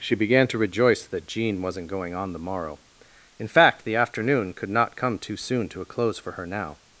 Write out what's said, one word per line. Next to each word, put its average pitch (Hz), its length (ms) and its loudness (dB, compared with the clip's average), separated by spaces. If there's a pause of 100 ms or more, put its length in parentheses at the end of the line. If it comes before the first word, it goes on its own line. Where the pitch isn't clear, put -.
She - 140 2
began 117 320 4
to 123 100 -4
rejoice 110 480 2
that 85 220 -6
Jean 107 340 -2
wasn't 90 260 -6
going 90 280 -6
on 95 180 -4
the 82 60 -8
morrow; 82 400 -6 (580)
in 110 100 -8
fact, 160 380 6
the 110 100 -2
afternoon 117 600 0
could 98 160 -6
not 113 240 2
come 120 240 -2
too 107 180 -8
soon 120 320 -2
to 92 120 -10
a 85 40 -6
close 117 320 -2
for - 140 -10
her 87 160 -10
now. 87 320 -8 (200)